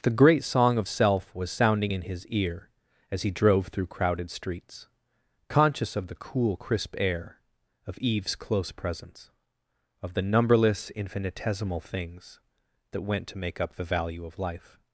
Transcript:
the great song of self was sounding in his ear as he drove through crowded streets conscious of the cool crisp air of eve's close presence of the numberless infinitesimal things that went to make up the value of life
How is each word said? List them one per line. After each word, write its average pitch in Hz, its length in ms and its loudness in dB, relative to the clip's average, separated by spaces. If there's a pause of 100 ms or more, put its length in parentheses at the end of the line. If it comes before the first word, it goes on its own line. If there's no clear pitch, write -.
the 143 60 4
great 135 340 8
song 123 360 4
of 98 100 -4
self 101 480 2
was 92 160 -6
sounding 104 420 2
in 92 120 -2
his 90 240 -8
ear 90 420 -2 (440)
as 95 100 -4
he 104 80 0
drove 95 380 4
through 92 180 -4
crowded 87 420 -2
streets - 600 -10 (580)
conscious 147 480 2
of 90 140 -4
the 85 80 -12
cool 117 400 -2
crisp - 420 -4
air 90 420 -4 (460)
of 98 120 -10
eve's 107 360 -2
close - 380 -4
presence - 580 -10 (720)
of 90 120 -10
the 95 80 0
numberless 113 680 2
infinitesimal 98 880 -6
things 87 600 -10 (500)
that 95 120 -6
went 101 260 -4
to - 100 -12
make 87 220 -6
up 85 160 -4
the 90 80 -6
value 85 400 -2
of 82 120 -12
life 87 440 -8 (120)